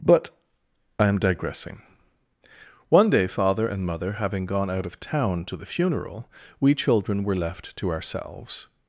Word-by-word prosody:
But - - +6 0.7
I 105 - +5
am 100 0 +2
digressing. 95 -4 -1 1.1
One 215 +3 +8
day 95 - +4
father 95 +4 +1
and 100 -4 -3
mother 85 +3 -3
having 100 -3 -3
gone 100 0 -1
out 95 0 -3
of 90 - -11
town 95 - -1
to - - -6
the - - -14
funeral, 165 -10 -2 0.3
we 140 0 +6
children 105 -7 +1
were 100 -1 0
left 85 +1 -6
to 95 -4 -3
ourselves. 80 - -5
100 Hz, 155 wpm, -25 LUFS, 95-110 Hz, 1.1 s, One